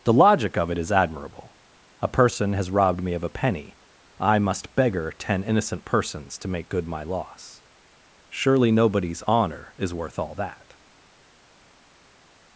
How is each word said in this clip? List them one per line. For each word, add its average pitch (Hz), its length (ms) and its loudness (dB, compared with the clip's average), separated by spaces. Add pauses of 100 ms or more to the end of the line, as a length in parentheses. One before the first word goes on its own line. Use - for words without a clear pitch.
The 117 100 4
logic 147 440 6
of 85 140 0
it 85 80 -2
is 85 140 -4
admirable: 80 640 -2 (420)
a 110 80 -2
person 107 460 2
has 95 160 -2
robbed 92 340 2
me 90 80 -2
of 85 100 -4
a 85 60 -6
penny; 85 500 -4 (400)
I 107 200 2
must 98 360 -2
beggar 95 380 0
ten 95 320 -4
innocent 107 400 -2
persons 92 540 -4
to - 100 -10
make 87 220 -6
good 85 180 -4
my 78 160 -8
loss. - 600 -10 (680)
Surely 131 420 2
nobody's 101 520 2
"honor" 92 520 -2
is 92 160 -4
worth 82 260 -8
all 80 180 -6
that. - 420 -10 (1800)